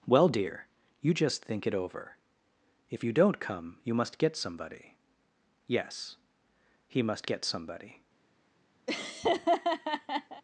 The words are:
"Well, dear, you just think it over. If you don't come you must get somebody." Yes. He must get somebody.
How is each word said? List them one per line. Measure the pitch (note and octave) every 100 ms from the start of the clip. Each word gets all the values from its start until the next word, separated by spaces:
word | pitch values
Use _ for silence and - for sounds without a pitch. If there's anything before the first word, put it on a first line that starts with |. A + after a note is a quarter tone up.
| -
"Well, | C3 F3
dear, | A2+ F#2 E2 - _ _ _
you | D3
just | E3+ D3 -
think | - G#2+ G#2+
it |
over. | G2+ F#2 - - - _ _ _ _ _ _ _
If | A#2
you | A#2
don't | A#2 G3 -
come | - F#2 E2 F2+
you | -
must | A#2 A#2 -
get | D#3 D#3+
somebody." | G2 E2+ D#2+ - - _ _ _ _ _ _ _ -
Yes. | A#2+ - - - - _ _ _ _ _ _ _
He | C3+
must | A2+ G#2 -
get | G#2
somebody. | - G2 E2 E2+ G#2+ - _ _ _ _ _ _ _ _ - - - - - E4+ - E4 E4+ D#4+ D#4 D4 - C#4+ - -